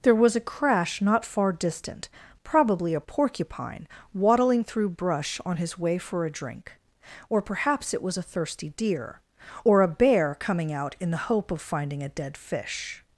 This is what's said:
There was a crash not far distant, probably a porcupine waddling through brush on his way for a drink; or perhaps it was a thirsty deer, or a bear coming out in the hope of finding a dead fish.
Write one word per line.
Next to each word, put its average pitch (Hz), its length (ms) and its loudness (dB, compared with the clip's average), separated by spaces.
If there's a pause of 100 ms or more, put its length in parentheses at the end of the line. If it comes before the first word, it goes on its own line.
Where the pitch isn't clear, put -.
There 233 120 8
was 226 200 6
a 233 60 0
crash 233 600 0
not 208 240 2
far 196 260 0
distant, - 580 -6 (340)
probably 196 500 2
a 151 80 -2
porcupine - 880 -4 (260)
waddling 240 500 4
through 208 260 -2
brush 170 560 -4
on 180 120 -2
his 165 200 -6
way 170 200 0
for 175 280 -4
a 156 60 -4
drink; - 420 -12 (560)
or 214 120 2
perhaps 277 520 -2
it - 80 -4
was 185 160 -4
a 180 60 -6
thirsty - 540 -6
deer, 180 440 -4 (420)
or 202 180 8
a 190 60 8
bear 170 480 4
coming 165 360 -2
out 143 280 -6
in 175 120 -2
the 165 60 -2
hope 208 340 -2
of 160 100 -4
finding 143 420 -6
a 139 60 -8
dead 143 280 -8
fish. - 640 -8 (160)